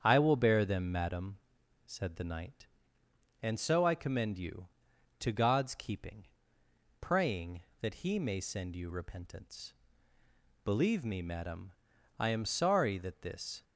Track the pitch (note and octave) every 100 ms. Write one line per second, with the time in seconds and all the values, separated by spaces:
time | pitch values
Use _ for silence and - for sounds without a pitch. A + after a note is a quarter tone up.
0 | A2 C3 D3+ C#3 A#2 A2 G2 F#2+ F2+ F2+
1 | F2 F2 F#2+ G2 _ _ _ _ - -
2 | F#2 E2 E2+ E2 F2+ - - _ _ _
3 | _ _ _ _ A2+ A2+ - E3 F3 E3
4 | C#3 B2+ A2 F#2 E2+ - F2+ _ _ _
5 | _ _ B2+ G#2+ A#2 C3+ C3 - - G2+
6 | F2+ G#2+ - _ _ _ _ _ _ _
7 | - F#3+ E3 F#2 E2+ E2+ - _ A2 -
8 | F3+ G#3 C#3 F#2+ - G#2 F2+ F2 F2 F2
9 | E2+ F2+ F2 - - - - _ _ _
10 | _ _ _ _ _ _ - G#2 G3 A3+
11 | A#2 F#2+ F2 E2+ E2+ E2+ F#2+ - _ _
12 | _ - A2+ A2+ G#2 - F3 G3 B2 F#2+
13 | F#2 - F2+ - - - _